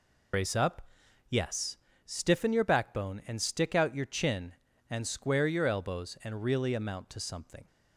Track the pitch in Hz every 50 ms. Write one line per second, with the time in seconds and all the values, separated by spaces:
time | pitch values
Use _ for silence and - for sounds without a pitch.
0 | _ _ _ _ _ _ - 98 95 - - 113 127 175 - - - - - _
1 | _ _ _ _ _ _ 127 113 85 - - - - - - _ _ _ _ _
2 | _ - - - - - 175 - - 220 226 226 214 - 165 123 113 - - 113
3 | 98 95 95 104 - - 117 110 - - - - 165 160 - 170 160 139 120 139
4 | 139 - - - - 151 107 92 90 87 - _ _ _ _ _ _ _ 120 117
5 | 113 - - - - 139 135 139 147 156 165 170 165 127 104 98 87 95 92 87
6 | 87 - - - - 113 110 107 107 123 135 131 131 127 123 113 107 107 95 92
7 | - _ - - - - 92 87 78 _ - - - _ _ _ _ _ _